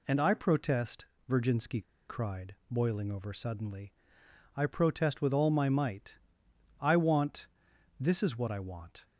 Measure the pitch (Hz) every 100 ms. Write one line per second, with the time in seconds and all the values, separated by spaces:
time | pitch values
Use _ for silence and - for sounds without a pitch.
0 | - 139 156 208 - 151 - 127 120 -
1 | - _ - 127 120 117 - 117 - _
2 | - - 107 95 92 - _ 120 120 104
3 | 101 101 101 - 120 107 107 98 101 _
4 | _ _ - - _ - 147 - 165 -
5 | 156 - 139 147 156 151 139 135 139 98
6 | - - _ _ _ _ _ _ 143 170
7 | 160 151 147 - - _ _ _ _ -
8 | 135 180 190 117 120 101 92 87 82 -
9 | _